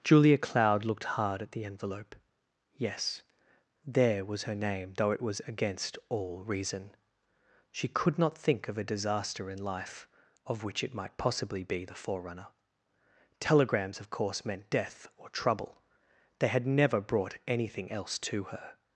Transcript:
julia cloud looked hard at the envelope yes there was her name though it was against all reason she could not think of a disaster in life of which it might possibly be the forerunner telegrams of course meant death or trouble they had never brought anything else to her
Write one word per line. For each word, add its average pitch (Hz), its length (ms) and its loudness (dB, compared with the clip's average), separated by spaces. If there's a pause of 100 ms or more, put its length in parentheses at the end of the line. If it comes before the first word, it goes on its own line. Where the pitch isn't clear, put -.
julia 151 360 10
cloud 107 440 4
looked 110 200 -4
hard 101 400 -2
at 104 80 -12
the 110 120 -8
envelope 101 520 -8 (600)
yes - 460 -4 (640)
there 117 400 2
was 104 180 -6
her 110 120 -4
name 98 420 -4
though 104 140 4
it 104 100 0
was 110 200 -4
against - 560 -4 (120)
all 92 300 -4
reason 98 560 -6 (760)
she - 160 -4
could - 300 0
not 160 180 2
think - 320 0
of 107 120 -6
a 104 40 -4
disaster 104 680 -2
in 98 140 -10
life 92 440 -8 (400)
of 110 160 -4
which 104 200 -4
it - 120 -8
might 98 220 -10
possibly 104 460 -2
be 90 220 -4
the - 80 -16
forerunner 90 540 -8 (920)
telegrams 113 600 4
of 104 100 -14
course - 340 -4
meant 101 280 -6
death - 360 -2 (100)
or - 120 -18
trouble - 520 -2 (580)
they 135 80 2
had 120 180 2
never 135 340 4
brought 101 380 0 (100)
anything 117 440 -2
else 104 280 -6
to 101 260 -4
her - 260 -12 (240)